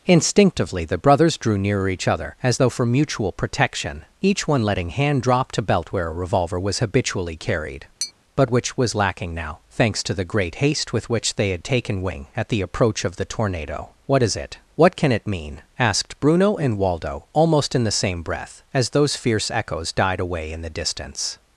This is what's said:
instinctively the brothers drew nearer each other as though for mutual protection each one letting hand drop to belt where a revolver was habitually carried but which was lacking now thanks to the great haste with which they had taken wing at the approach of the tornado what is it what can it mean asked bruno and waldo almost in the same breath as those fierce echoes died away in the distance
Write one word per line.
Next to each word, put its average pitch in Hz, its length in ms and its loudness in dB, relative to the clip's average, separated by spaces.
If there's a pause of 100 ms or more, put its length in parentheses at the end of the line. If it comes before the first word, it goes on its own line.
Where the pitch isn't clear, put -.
instinctively 156 760 4
the 85 140 -2
brothers 143 400 6
drew 107 200 0
nearer 98 300 0
each 92 200 -2
other 82 340 -2
as 123 180 0
though 127 120 4
for 120 180 0
mutual 120 460 0
protection - 720 -4 (160)
each 196 260 0
one 139 160 2
letting 92 280 0
hand 139 320 0
drop 127 300 2
to 120 100 -2
belt 98 280 0
where 87 180 -2
a 80 60 -8
revolver 90 440 0
was 95 200 -2
habitually 95 580 -2
carried 78 500 -6 (500)
but 139 140 4
which 120 260 0
was 123 180 0
lacking 95 400 -2
now 80 260 -8 (100)
thanks - 340 0
to 127 100 -4
the 95 120 -2
great 92 300 -2
haste - 360 -2
with - 180 -4
which - 260 -2
they 101 160 0
had 85 120 -6
taken 117 380 -2
wing 73 340 -6
at 110 140 -4
the 104 120 0
approach 110 440 0
of 90 100 -4
the 98 100 -4
tornado 85 640 -6 (160)
what 135 160 2
is 104 140 2
it - 220 -10 (180)
what 175 220 4
can 135 160 2
it 104 140 -2
mean 78 340 -8 (180)
asked - 400 0
bruno 180 380 4
and 123 200 0
waldo 85 540 -2
almost 156 420 4
in 127 120 2
the 101 60 0
same 90 300 -2
breath - 420 -8 (100)
as 127 160 0
those 143 260 2
fierce 110 340 0
echoes 82 440 -4
died 95 260 0
away 85 320 -4
in 80 80 -8
the 82 100 -8
distance - 680 -8 (200)